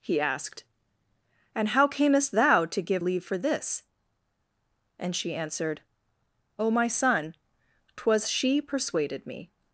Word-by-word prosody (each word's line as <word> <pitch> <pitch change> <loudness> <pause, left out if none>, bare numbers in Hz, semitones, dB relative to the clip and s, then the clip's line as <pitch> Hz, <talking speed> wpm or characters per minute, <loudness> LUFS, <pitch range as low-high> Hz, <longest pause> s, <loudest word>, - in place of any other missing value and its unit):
He - - -1
asked, - - -3 0.9
"And 220 -3 -1
how 275 +5 +6
camest 280 0 +3
thou 220 -6 +5
to 170 +4 -4
give 185 0 -2
leave 180 0 -2
for 190 +2 -4
this?"; 295 +10 -2 1.1
and 180 0 -5
she 170 -2 -3
answered, 155 -1 -4 0.8
"O 220 +1 0
my 235 +1 +2
son, 230 - +1 0.6
'twas 220 -1 +1
she 270 +2 +2
persuaded 265 - -3
me." - - -12
215 Hz, 130 wpm, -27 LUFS, 175-265 Hz, 1.1 s, how